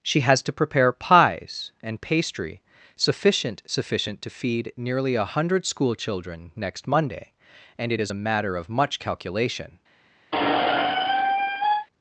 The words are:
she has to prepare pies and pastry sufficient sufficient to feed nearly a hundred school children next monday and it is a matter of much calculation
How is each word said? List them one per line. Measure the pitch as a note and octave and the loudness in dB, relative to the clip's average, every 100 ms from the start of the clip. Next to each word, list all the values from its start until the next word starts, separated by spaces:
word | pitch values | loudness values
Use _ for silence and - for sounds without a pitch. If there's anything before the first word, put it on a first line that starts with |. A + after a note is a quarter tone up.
she | - D#3 | 2 2
has | B2+ C3+ | 6 4
to | - | 2
prepare | - D3+ C#3+ B2+ | -2 0 4 4
pies | - - F3 C3+ E2+ - - - _ | 2 6 8 8 2 -10 -14 -16 _
and | A2 A2 | -8 -8
pastry | - D#3+ - - D#2+ - _ _ - - | 0 0 0 -6 -8 -10 _ _ -20 -2
sufficient | - - G3 G3 C3 G2 - | -2 4 2 2 -4 -8 -6
sufficient | - - A2 - G2+ | -6 -2 -2 -2 -8
to | - | -12
feed | - B2+ A#2 A#2 - | -4 -2 -2 -4 -6
nearly | A#2+ B2+ C3+ A#2+ | -4 -2 0 0
a | G2 | 0
hundred | D3+ E3+ F#3+ - | 0 0 0 -2
school | - C3+ | 0 0
children | A2 - F#2+ F2+ E2+ F2 G#2+ | 0 -4 -6 -6 -12 -12 -6
next | G2 - - | -6 -6 0
monday | C#3+ D3 F2 - _ _ - - - | 2 2 -6 -14 _ _ -20 -20 -8
and | A#2 | -2
it | A2+ | 0
is | G#2 | 0
a | G2+ | -2
matter | G#2+ G#2+ G#2 F2 | 0 0 0 -4
of | E2+ | -2
much | A#2 C#3+ - | 0 0 -2
calculation | - F2+ F#2 F#2+ B2 - D#2+ - _ _ _ _ _ - - - - - F#5 F#5+ F#5+ G5 G5 G5 G5+ G5+ G#5 G#5 G#5+ _ | -6 -6 -4 -2 -2 -2 -12 -18 _ _ _ _ _ -2 0 2 2 2 0 0 0 0 2 0 -2 -2 0 0 -4 _